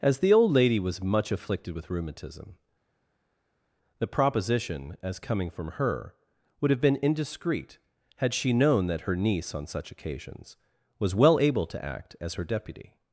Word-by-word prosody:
As 140 -1 +3
the 190 +8 +6
old 225 -1 +7
lady 125 -5 +5
was 90 0 -4
much 105 +3 0
afflicted 85 - -4
with 85 +2 -11
rheumatism, 85 -4 -8 1.4
the - - 0
proposition 110 - -1
as 95 0 -6
coming 95 -4 -3
from 85 -1 -9
her - - -3 0.5
would 145 - +2
have 140 -3 +3
been 140 -2 +5
indiscreet 155 +3 -2 0.4
had 125 -2 0
she 130 0 +1
known 130 -5 +4
that 85 -2 -3
her 95 -2 -2
niece 95 -3 -1
on 75 -2 -6
such - - -8
occasions - - -12 0.4
was 95 -2 -1
well 150 +9 +7
able 140 - +2
to - - -9
act - - -10
as 85 0 -6
her - - -5
deputy. 85 - -8
110 Hz, 165 wpm, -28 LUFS, 90-140 Hz, 1.4 s, old